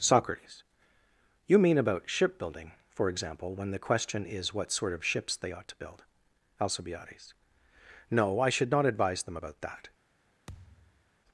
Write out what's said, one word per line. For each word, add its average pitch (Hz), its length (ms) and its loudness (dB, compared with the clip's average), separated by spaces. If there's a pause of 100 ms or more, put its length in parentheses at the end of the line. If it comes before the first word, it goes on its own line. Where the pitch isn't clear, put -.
SOCRATES: - 600 2 (800)
You 196 140 8
mean 170 180 6
about 110 320 0
shipbuilding, 82 640 -2 (200)
for 104 160 0
example, 90 460 -6
when 98 160 -6
the 98 80 -4
question 110 480 -2
is 90 260 -6
what 101 200 -4
sort 98 220 -2
of 85 120 -10
ships - 300 -4
they 92 160 -8
ought 87 160 -14
to - 80 -18
build? 80 300 -16 (540)
ALCIBIADES: - 760 -8 (760)
No, 107 300 4
I 131 100 2
should 123 220 0
not 143 160 4
advise 101 340 0
them 85 160 -10
about 80 260 -12
that. - 280 -10 (1500)